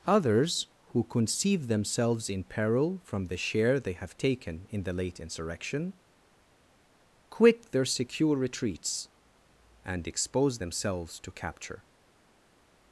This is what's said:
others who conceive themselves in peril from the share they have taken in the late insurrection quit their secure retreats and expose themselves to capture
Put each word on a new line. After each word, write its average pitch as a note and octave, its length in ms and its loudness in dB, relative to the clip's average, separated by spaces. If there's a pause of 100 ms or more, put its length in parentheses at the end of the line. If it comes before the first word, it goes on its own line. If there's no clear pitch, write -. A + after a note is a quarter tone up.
others D#3 600 4 (260)
who A#2+ 100 2
conceive C3+ 640 2
themselves A2+ 640 0
in F#2+ 140 -2
peril C3 600 0
from G2 220 -4
the F2+ 120 -6
share A#2 420 2
they G#2 140 -4
have - 240 -10
taken G2 520 -2
in G2+ 140 -4
the F2+ 100 -4
late F2+ 260 -4
insurrection E2+ 720 -6 (1400)
quit A#3 420 6
their C3 140 2
secure D3 500 0
retreats B2+ 720 -4 (760)
and F2 220 -6
expose B2+ 520 0
themselves F2 600 -6
to - 120 -12
capture - 520 -10 (1080)